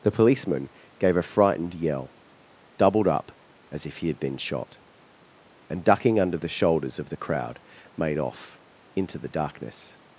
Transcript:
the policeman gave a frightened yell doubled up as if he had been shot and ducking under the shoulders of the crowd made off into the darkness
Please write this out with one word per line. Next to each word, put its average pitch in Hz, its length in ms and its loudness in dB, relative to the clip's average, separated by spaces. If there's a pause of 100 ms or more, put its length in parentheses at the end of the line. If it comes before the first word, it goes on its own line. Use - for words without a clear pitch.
the 104 100 2
policeman 101 580 2 (300)
gave 92 160 4
a 87 80 2
frightened 87 500 2
yell 76 440 -4 (600)
doubled 98 300 4
up 76 240 0 (400)
as 76 140 -10
if 76 120 -10
he 85 100 -4
had 76 120 -2
been 67 180 -4
shot - 420 -8 (920)
and 87 140 -6
ducking 107 360 4
under 90 180 2
the 80 120 -6
shoulders 80 500 0
of 73 100 -10
the 80 80 -10
crowd 62 440 -6 (340)
made 78 220 -2
off - 420 -8 (360)
into 92 220 -4
the 71 100 -10
darkness - 720 -8 (180)